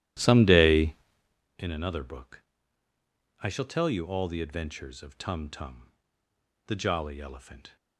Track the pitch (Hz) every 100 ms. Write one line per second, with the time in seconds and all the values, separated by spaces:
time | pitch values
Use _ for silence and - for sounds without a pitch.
0 | _ - - 123 98 87 80 78 80 -
1 | _ _ _ _ _ - 92 78 87 82
2 | 64 65 - - _ _ _ _ _ _
3 | _ _ _ _ 104 - 127 - 170 98
4 | 82 95 92 85 78 82 78 - 69 67
5 | 69 _ - 85 73 - 71 62 60 _
6 | _ _ _ _ _ _ _ 104 101 85
7 | 76 71 71 67 - 71 - _ _